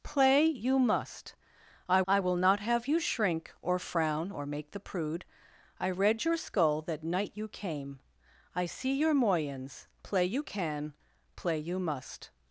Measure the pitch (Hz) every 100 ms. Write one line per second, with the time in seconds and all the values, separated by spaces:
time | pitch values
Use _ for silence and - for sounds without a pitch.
0 | - 285 262 277 320 254 233 262 247 175
1 | 117 - - - _ _ - - - 185
2 | 185 202 180 180 185 202 208 240 247 320
3 | 311 - 202 165 - - - 180 - 175
4 | 160 151 180 156 143 147 151 190 - 190
5 | 156 170 - _ - - _ _ 185 180
6 | 202 226 330 330 - 208 156 151 160 156
7 | 160 180 208 - 214 - 196 151 139 139
8 | _ _ _ _ _ 180 175 - 254 269
9 | 320 285 233 175 147 135 135 - - _
10 | - 190 185 240 294 208 165 151 151 -
11 | _ _ _ - 180 156 156 185 175 135
12 | - - - _ _